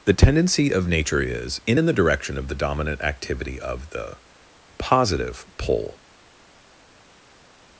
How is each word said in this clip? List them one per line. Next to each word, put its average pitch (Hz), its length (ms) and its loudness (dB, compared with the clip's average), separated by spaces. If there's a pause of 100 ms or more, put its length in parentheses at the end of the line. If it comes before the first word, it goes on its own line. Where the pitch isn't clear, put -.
The 101 80 4
tendency 147 580 4
of 92 180 0
Nature 78 320 0
is 60 460 -6
in 120 120 4
in 165 100 2
the 165 80 2
direction 73 440 0
of 67 80 -6
the 69 80 -6
dominant 73 480 -4
activity 69 560 -6
of 64 320 -10
the 52 280 -10 (600)
Positive 87 680 0 (140)
pole. 53 400 -4 (1800)